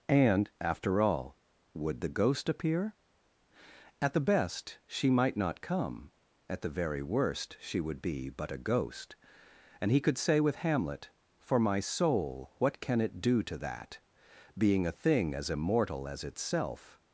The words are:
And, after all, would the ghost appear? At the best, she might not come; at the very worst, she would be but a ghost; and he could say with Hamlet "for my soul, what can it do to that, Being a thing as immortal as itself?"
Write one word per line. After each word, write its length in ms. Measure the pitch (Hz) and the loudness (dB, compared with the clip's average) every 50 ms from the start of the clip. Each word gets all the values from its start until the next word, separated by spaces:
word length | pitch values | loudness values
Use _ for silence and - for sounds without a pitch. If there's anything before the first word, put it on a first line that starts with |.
| _ - | _ 4
And, 400 | 143 143 135 117 95 98 104 - _ _ | 6 6 8 8 6 4 4 0 _ _
after 400 | 85 85 82 - - 101 92 101 | -2 -2 -2 0 0 0 2 4
all, 360 | 107 104 85 69 64 67 - _ _ _ _ _ _ _ _ | 4 2 2 0 -4 -8 -12 _ _ _ _ _ _ _ _
would 280 | 78 76 78 73 60 | -4 -4 -4 -4 -2
the 80 | 87 80 | -6 -4
ghost 400 | 73 107 101 123 139 - - - | 0 2 2 2 2 0 -2 -4
appear? 460 | 156 - - 160 160 170 196 214 - _ _ _ _ _ _ _ _ _ _ _ _ - - - - - - - _ _ | -4 -2 -2 -2 -2 -2 -4 -6 -8 _ _ _ _ _ _ _ _ _ _ _ _ -20 -20 -20 -20 -20 -20 -20 _ _
At 140 | 143 139 - | -4 0 0
the 60 | 170 | 0
best, 600 | 139 165 202 170 98 90 - - - - - - _ | 2 2 2 2 2 0 -4 -10 -12 -14 -18 -18 _
she 220 | _ - - - 135 | _ -6 0 2 4
might 260 | 131 123 127 135 - | 4 4 4 2 2
not 260 | 104 98 85 - - | 0 0 0 -2 -4
come; 500 | - - 180 190 131 71 60 58 69 78 _ _ _ _ _ _ _ | -6 -4 -2 -2 -2 -4 -6 -10 -14 -18 _ _ _ _ _ _ _
at 140 | - 90 - | -8 -8 -6
the 80 | - 85 | -6 -6
very 320 | 71 90 87 80 73 71 | -2 -2 -2 -2 -2 -4
worst, 560 | 71 71 101 135 135 87 69 - - - - - | -4 -2 -2 0 0 -2 -2 -6 -10 -12 -14 -18
she 200 | - - - 95 | -12 -4 -4 -2
would 220 | 78 78 76 67 | -2 -2 -6 -4
be 280 | - 92 76 67 65 67 | -4 -4 -4 -4 -6 -8
but 220 | 67 - 78 - | -6 -8 -8 -8
a 60 | 69 | -8
ghost; 580 | 65 64 107 117 123 82 58 - - - _ - _ _ - - - - - - - - - - - | -8 -2 0 0 0 0 -2 -8 -14 -16 _ -20 _ _ -20 -20 -20 -20 -20 -20 -20 -20 -20 -10 -4
and 100 | 107 104 | 0 2
he 80 | 123 143 | 2 4
could 180 | - 160 131 | 4 2 0
say 220 | - - - 156 151 | 0 0 2 2 4
with 160 | 151 151 135 | 4 2 0
Hamlet 540 | - - 165 156 131 87 73 71 - - - _ _ _ _ _ | -2 -2 0 0 0 0 -2 -4 -8 -12 -20 _ _ _ _ _
"for 220 | _ _ - 131 120 | _ _ 0 2 2
my 200 | 113 104 98 101 | 4 2 2 0
soul, 760 | 95 - - - 180 160 135 101 80 69 64 65 65 - _ | -2 -4 -2 0 2 2 2 2 0 -2 -6 -10 -12 -14 _
what 220 | _ 127 139 - _ | _ -2 -2 -2 _
can 220 | - - 156 117 | -4 0 2 2
it 180 | 110 - - 92 | 2 0 -4 -2
do 220 | 90 120 127 113 90 | 0 2 2 2 0
to 140 | - 90 | -2 -6
that, 420 | 69 69 69 60 58 57 _ - - _ _ _ _ _ - - - - - _ | -6 -6 -8 -8 -10 -14 _ -18 -20 _ _ _ _ _ -20 -20 -20 -20 -18 _
Being 280 | - 110 101 98 95 90 | 2 4 4 4 4 2
a 60 | 85 | 0
thing 420 | 82 - - 156 156 127 90 78 69 | -2 0 2 2 2 4 2 0 -2
as 160 | 71 71 80 | -4 -4 -2
immortal 580 | 80 73 78 90 107 117 107 87 78 67 69 | -2 -2 0 2 2 2 2 0 -2 -6 -6
as 160 | 71 69 71 - | -8 -8 -8 -10
itself?" 760 | 71 - - - - - 165 120 69 60 - - - - _ _ _ | -10 -10 -10 -6 -4 -2 -2 -2 -4 -6 -10 -14 -20 -20 _ _ _